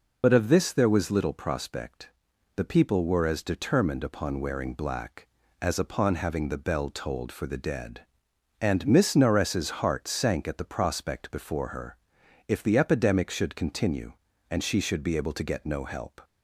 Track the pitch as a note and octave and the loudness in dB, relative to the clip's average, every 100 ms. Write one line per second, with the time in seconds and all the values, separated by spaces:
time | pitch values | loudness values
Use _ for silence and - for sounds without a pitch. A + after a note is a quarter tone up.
0 | _ _ B2+ A#2+ A2 F3 - - A#2 G#2+ | _ _ 6 6 6 4 4 2 4 4
1 | F2+ G2+ E2+ - - B1+ - A#1+ A#1+ _ | 4 0 0 -4 -4 -4 -6 -10 -10 _
2 | - _ _ _ _ - F2+ E3+ D#3 G2 | -20 _ _ _ _ -6 0 2 4 2
3 | E2+ F2+ D#2+ D#2 - E2 - C#3 A#2+ C2 | 2 2 2 -2 -4 -6 0 2 2 -2
4 | C#2+ - D2+ C#2 C#2 C2+ C2 B1+ D2 B1 | -8 -6 -6 -4 -4 -4 -6 -6 -6 -6
5 | A1+ - _ _ _ _ F2+ E2+ E2+ - | -10 -18 _ _ _ _ -2 -2 -4 0
6 | G2+ E2+ F2 D#2+ D2 C#2+ D#2+ D#2 C#2+ - | 0 0 -2 -2 -4 -4 -2 -2 -4 -6
7 | - B1+ B1 - C#2 C#2 D2+ C2+ A1+ A#1+ | -6 -6 -8 -8 -8 -6 -6 -8 -10 -16
8 | _ _ _ _ _ _ G#2+ F#2+ - C#3+ | _ _ _ _ _ _ 0 2 6 6
9 | G3+ - B2+ G#2 F2+ F#2+ D2 - G2+ C2+ | 6 4 6 4 2 -2 -4 -2 -2 -2
10 | - - B2 E2 - - F2 - F2 - | -4 -2 0 0 -4 -8 -8 -2 -2 -2
11 | - C2 - D#2 - D2+ C2 B1+ A#1+ - | -6 -8 -8 -12 -6 -6 -6 -8 -12 -16
12 | _ _ _ _ - G#2 G#2+ A2 - C3+ | _ _ _ _ -4 -2 2 2 4 2
13 | G#2+ F#2+ F2 - E2 - D#2+ - G2 C2+ | 4 2 0 -2 -4 -2 -6 -2 -2 -2
14 | A#1 - _ _ _ F2 - G#2 - E2+ | -8 -18 _ _ _ -6 0 -2 0 -2
15 | C#2+ D#2+ D2 D2+ D2+ D2 D#2 C#2+ C2 C#2+ | -2 -2 -2 -6 -4 -4 -4 -4 -6 -10
16 | A#1 - - _ | -10 -16 -20 _